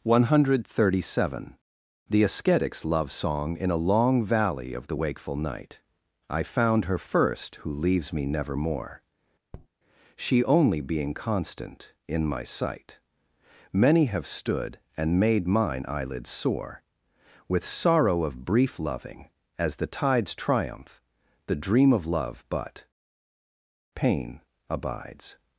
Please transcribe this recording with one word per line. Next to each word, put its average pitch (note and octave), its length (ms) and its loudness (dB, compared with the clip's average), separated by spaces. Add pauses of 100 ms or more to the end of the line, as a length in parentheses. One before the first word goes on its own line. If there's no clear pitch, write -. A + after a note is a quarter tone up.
One A#2 200 6
hundred C3+ 420 4
thirty F#2+ 500 2
seven C2+ 420 -4 (520)
THE G#2+ 140 4
ASCETIC'S G2+ 600 0
LOVE D#2+ 280 0
SONG D2+ 460 -2
IN F#2 120 -2
a F2 60 2
long A2+ 480 2
valley F#2 500 -2
of B1 140 -8
the D#2+ 80 -4
wakeful D2 420 -4
night C#2 460 -6 (480)
I D#2+ 160 -2
found A2+ 400 0
her F2+ 120 -2
first - 600 -2
who D#2+ 140 -8
leaves E2 420 0
me D2 120 -2
nevermore, C#2+ 760 -4 (1120)
She B2 260 2
only A#2 380 2
being D2 340 -4
constant, - 760 -6 (160)
in D#2+ 180 0
my C2 160 -4
sight - 560 -8 (760)
Many C#3+ 340 6
have F#2+ 200 -4
stood B1+ 540 -4 (160)
and E2 240 2
made G#2+ 260 2
mine F2 400 0
eyelids C2 440 -6
sore - 520 -4 (640)
With F#2 180 0
sorrow A2+ 600 2
of C2+ 200 -6
brief A#2 360 2
loving, C#2 480 -6 (300)
as D#2+ 180 -2
the E2 100 -2
tides B2+ 480 0
Triumph C2 680 -4 (460)
the F2+ 80 0
dream A2+ 360 4
of F#2 140 0
love, C2+ 420 -4
but - 380 -6 (1080)
Pain C#2+ 460 -2 (300)
abides. C2+ 680 -8 (240)